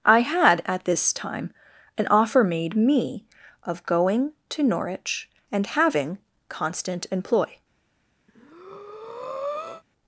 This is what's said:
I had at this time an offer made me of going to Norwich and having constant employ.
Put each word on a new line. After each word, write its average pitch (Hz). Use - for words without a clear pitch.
I 226
had 262
at 185
this -
time -
an 208
offer 220
made 165
me 220
of 175
going 196
to -
Norwich 180
and 202
having 196
constant 170
employ. 190